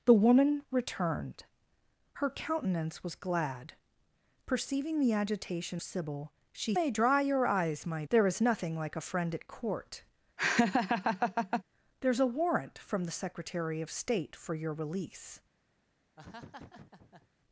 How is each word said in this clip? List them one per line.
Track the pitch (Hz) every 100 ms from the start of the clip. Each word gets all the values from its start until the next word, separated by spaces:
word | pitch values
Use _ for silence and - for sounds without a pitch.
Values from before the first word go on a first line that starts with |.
The | -
woman | 226 226 247 285 294 -
returned; | 254 247 - 170 151 135 - - _ _ _ _ _ _
her | - 277
countenance | - - 320 190 170 160 -
was | 175
glad. | - 185 175 147 127 143 - _ _ _ _ _ _ -
Perceiving | 247 - 277 294 311
the | 254
agitation | 214 208 208 - 175 - 170
Sybil, | - 185 147 143 147 _ _
she | - -
may | 220 320
dry | 220 240 285
your | 277 269 247
eyes | 202 165 151 170
my. | 160 151
There | 233
is | 196 -
nothing | 240 220 170 160
like | 156
a | 165 -
friend | 180 170
at | 160 -
court; | - 226 170 - - _ _ _ - - - 233 247 196 226 233 214 240 - - - - _ _ _
there's | 262 240
a | 262
warrant | 247 349 226 135 -
from | - 196 170
the | -
Secretary | 180 - - 175 160 160
of | 160
State | - - 220 147 -
for | -
your | 160 156
release." | 151 156 185 165 - - - _ _ _ _ _ _ _ - 147 233 226 262 - - - 190 - 180 _ _ _